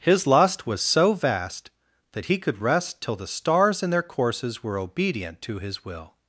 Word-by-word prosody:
His 185 +3 +4
lust 185 +8 +5
was - - -4
so 185 +7 +5
vast 145 - -3 0.4
that - - -8
he 185 +3 +1
could 185 - -4
rest 175 +11 0
till 115 - -4
the 95 -1 -12
stars 190 +5 +2
in 180 - -1
their 175 0 +2
courses 120 -6 -4
were 105 -3 -4
obedient 95 - -4
to 110 -4 -8
his 100 0 -8
will." 80 -4 -13
135 Hz, 190 wpm, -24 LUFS, -, 0.4 s, lust